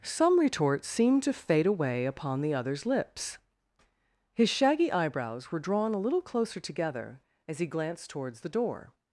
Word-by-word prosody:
Some 345 +2 +4
retort 150 - +2
seemed 250 +4 +4
to 280 - +1
fade 165 -6 +2
away 130 -11 +1
upon 135 0 -4
the 150 0 0
other's 135 - -4
lips. 265 +1 -2 1.0
His 230 -2 +4
shaggy 295 - +4
eyebrows 130 -8 -3
were 165 - -3
drawn 210 +6 0
a 205 - -1
little 250 - +1
closer 230 - -3
together 130 -8 -6 0.3
as 160 0 -7
he 175 - 0
glanced 165 0 -5
towards 130 -5 -9
the 175 - -10
door. 235 +1 -3
170 Hz, 165 wpm, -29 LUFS, 140-230 Hz, 1.0 s, Some